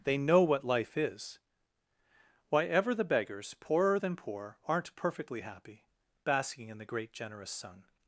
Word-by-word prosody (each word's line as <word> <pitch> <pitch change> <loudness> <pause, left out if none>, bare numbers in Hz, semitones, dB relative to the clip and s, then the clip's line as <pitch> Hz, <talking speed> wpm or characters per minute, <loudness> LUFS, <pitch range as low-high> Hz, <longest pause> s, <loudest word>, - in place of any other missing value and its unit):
They 135 0 +2
know 160 +6 +7
what 145 -6 +4
life 125 -3 0
is - - -3 1.1
why 150 +1 +5
ever 190 +9 +3
the 220 -2 0
beggars, 100 0 -1
poorer 190 +5 +4
than 190 -3 -1
poor, 105 -8 -10
aren't 170 +3 -1
perfectly 155 -9 -4
happy, 105 +1 -15 0.4
basking 135 -5 0
in 110 0 -13
the 110 - -12
great 115 -1 -6
generous 105 -5 -10
sun. 95 +1 -9
135 Hz, 155 wpm, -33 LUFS, 110-170 Hz, 1.1 s, know